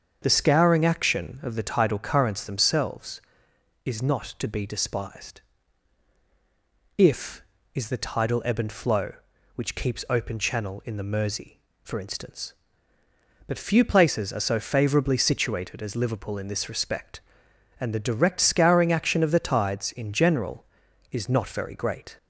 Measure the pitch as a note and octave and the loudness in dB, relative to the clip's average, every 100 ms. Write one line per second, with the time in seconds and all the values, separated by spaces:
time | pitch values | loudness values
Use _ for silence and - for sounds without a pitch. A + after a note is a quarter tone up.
0 | _ _ C#3 - - D3 E3+ E3 E3 E3 | _ _ 0 2 4 6 6 4 2 2
1 | - F#2 E2+ C3 C#3+ A2+ G#2+ - A2 G#2 | 0 -2 -4 -8 -6 -4 -2 0 2 0
2 | - C#3+ A#2+ G2 - G2 - D#3 A#2 - | 0 2 2 -2 -8 0 2 2 -2 -6
3 | - - _ _ _ _ _ _ - A2 | -14 -16 _ _ _ _ _ _ -6 -2
4 | C3 C3 - - A#2+ G#2+ G2+ G#2+ - G2+ | 0 -2 -4 -6 -4 -2 -4 -4 -4 -4
5 | G2 - - - _ _ _ _ _ _ | -6 -12 -20 -20 _ _ _ _ _ _
6 | _ _ _ _ _ _ _ _ _ - | _ _ _ _ _ _ _ _ _ 6
7 | F3+ B2+ - - _ _ _ - A2+ B2 | 6 6 -8 -14 _ _ _ -8 -4 -6
8 | - A#2 A2+ A#2+ A#2+ A2 G#2+ - B2 G#2+ | -2 -2 0 0 0 -2 -4 -4 0 0
9 | F2+ - _ _ _ - A#2 - B2+ A#2 | 0 -10 _ _ _ -8 -6 -4 -4 -4
10 | - B2 - A2+ - A#2+ G#2 G2 - G#2+ | -2 -2 -2 -4 -2 -2 -4 -8 -8 -6
11 | G2 G#2+ G#2+ - - _ _ _ - A2+ | -2 -2 -2 -4 -10 _ _ _ -8 -8
12 | - - - - - _ _ _ _ _ | -6 -10 -10 -12 -14 _ _ _ _ _
13 | _ _ _ _ - C3 - G#3+ A#3+ G3 | _ _ _ _ -10 -8 2 4 6 6
14 | E3+ - G2 G#2+ - B2+ - C#3 C#3+ D3 | 6 4 -4 -4 -2 -2 0 2 4 4
15 | C3+ C3 - - - G2 F2+ - G#2 A#2 | 2 0 2 0 -2 -4 -6 -8 -6 -2
16 | A#2+ G#2+ - G2+ G2 G2+ - A2+ - - | -2 -4 -6 -6 -6 -6 -6 -6 -4 -6
17 | - - _ _ _ _ _ _ B2 A2 | -8 -20 _ _ _ _ _ _ -4 -2
18 | A2+ A2 F3 - - - E3+ F3 E3+ D#3+ | -2 0 0 2 0 4 6 6 4 2
19 | - E3 D#3+ E3 - B2+ G2 G2+ - - | 0 0 4 2 2 2 2 -2 -6 -8
20 | A2 G2 E3+ D3 F#2 - _ _ _ _ | -6 2 4 4 -2 -8 _ _ _ _
21 | _ B2 G#2 B2+ F#2+ - F#2+ - A2+ F#2+ | _ -6 0 0 0 -6 -6 -4 -4 -4
22 | - - | -12 -20